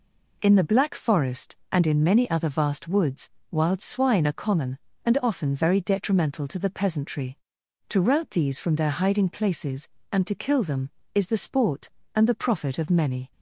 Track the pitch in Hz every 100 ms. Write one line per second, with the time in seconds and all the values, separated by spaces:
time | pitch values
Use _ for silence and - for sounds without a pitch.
0 | _ _ _ _ 202 202 160 220 294 -
1 | - 185 131 127 - - - 185 156 151
2 | 156 220 247 165 156 143 147 143 165 196
3 | 156 131 - - - 156 165 185 - -
4 | 262 202 147 - 220 180 127 135 - -
5 | 233 233 247 - 139 139 165 196 185 196
6 | - 190 151 - 143 180 190 - 196 156
7 | 135 - 127 - _ _ _ _ _ 196
8 | 185 294 330 180 143 139 170 156 151 139
9 | 190 202 190 - 214 175 143 135 - -
10 | - 196 185 202 - 285 165 135 135 _
11 | _ 202 185 220 - 269 214 135 - -
12 | - - 220 233 - 196 139 131 156 175
13 | 147 127 131 _